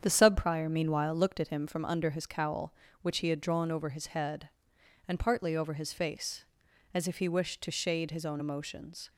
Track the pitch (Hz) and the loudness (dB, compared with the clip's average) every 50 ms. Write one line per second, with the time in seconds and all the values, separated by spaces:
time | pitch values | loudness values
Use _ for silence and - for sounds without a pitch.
0 | - 202 - - 214 220 196 - - 175 165 160 160 160 160 160 160 160 156 151 | 2 2 8 10 8 8 8 6 0 2 0 0 0 0 2 2 2 2 2 2
1 | 147 156 160 165 185 196 - - 156 - 156 147 147 151 - 165 156 - 170 165 | 2 2 2 2 2 2 2 -2 -4 -2 -2 -4 -4 -4 -4 -4 -2 0 0 0
2 | 165 160 139 160 - - - - 156 151 151 - - - - - - - - _ | 0 0 -2 -2 -8 -6 -4 -2 -2 -2 -2 -4 -6 -8 -12 -20 -20 -20 -20 _
3 | - 175 170 - - 170 160 147 - 175 165 170 165 165 160 156 156 147 131 156 | -4 -4 -2 0 0 0 0 0 0 0 0 0 0 0 -2 -2 -4 -6 -6 -8
4 | - - - 170 147 143 151 - - - _ _ _ _ _ _ _ - - _ | -10 -6 -4 -2 -2 -2 -4 -8 -12 -16 _ _ _ _ _ _ _ -20 -20 _
5 | - - 180 - - 233 240 - - 165 160 160 160 160 151 147 156 - - - | -6 -6 -4 0 2 2 2 2 2 0 0 0 0 -2 -4 -4 -6 -6 -4 -2
6 | 180 151 - - - - - - - _ _ _ _ _ _ _ _ _ - 180 | -2 -4 -2 -6 -8 -8 -8 -10 -16 _ _ _ _ _ _ _ _ _ -2 0
7 | 160 180 - - 190 175 165 180 175 - - - - - - - - 180 165 165 | 0 0 -2 0 -2 2 2 2 0 0 -6 -8 -8 -6 -4 -2 0 0 0 0
8 | 165 156 156 165 156 156 147 147 147 147 143 143 147 - - - - 156 170 - | -2 -4 -4 -4 -4 -4 -4 -2 -4 -4 -4 -4 -6 -8 -10 -12 -14 -14 -12 -14
9 | - - _ | -14 -14 _